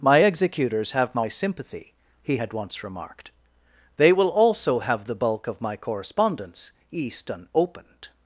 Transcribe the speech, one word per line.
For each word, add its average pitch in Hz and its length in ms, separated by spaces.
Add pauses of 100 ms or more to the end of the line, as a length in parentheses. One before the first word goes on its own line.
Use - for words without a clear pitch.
"My 139 160
executors 151 720
have 127 220
my 117 140
sympathy," - 680 (280)
he 143 160
had 117 180
once 107 300
remarked; 95 480 (680)
"they 160 160
will 185 160
also 196 520
have 110 260
the 117 80
bulk 110 320
of 110 160
my 107 120
correspondence, 107 1000 (180)
east 139 400
and 92 240
opened." - 540 (160)